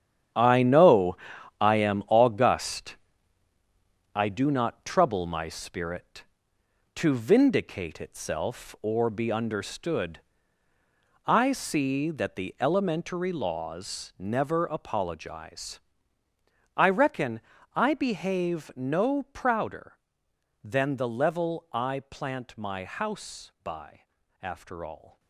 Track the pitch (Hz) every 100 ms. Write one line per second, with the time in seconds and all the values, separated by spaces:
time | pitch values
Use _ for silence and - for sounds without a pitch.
0 | _ _ _ 113 123 123 123 143 180 113
1 | 90 - - - - _ 104 110 104 101
2 | - 110 123 104 120 82 - - - -
3 | _ _ _ _ _ _ _ _ _ _
4 | _ 101 107 98 139 135 117 - - -
5 | 170 101 85 82 80 - - 92 85 87
6 | _ - _ _ _ _ _ _ _ -
7 | 165 127 113 233 277 131 - - 85 -
8 | - - - 78 95 - - - 107 113
9 | 117 104 117 107 113 104 - - 175 147
10 | 87 80 _ _ _ _ _ _ _ _
11 | _ _ - 190 262 262 - - 135 135
12 | 156 139 98 - 92 - 135 190 196 160
13 | - 180 180 175 95 82 80 82 98 -
14 | - _ 95 123 143 165 170 156 - 110
15 | 90 82 78 80 80 85 - - _ _
16 | _ _ _ _ _ _ _ - 180 190
17 | 294 - 135 113 _ - _ 160 240 311
18 | 269 190 185 185 175 170 - - 131 160
19 | 240 285 269 - 254 226 131 - - _
20 | _ _ _ _ _ _ 107 135 139 131
21 | 123 117 156 165 165 165 _ 120 127 139
22 | - - 139 131 120 - 104 95 92 -
23 | 214 208 - - - _ 87 80 73 -
24 | _ _ _ _ 92 85 - 85 80 78
25 | - _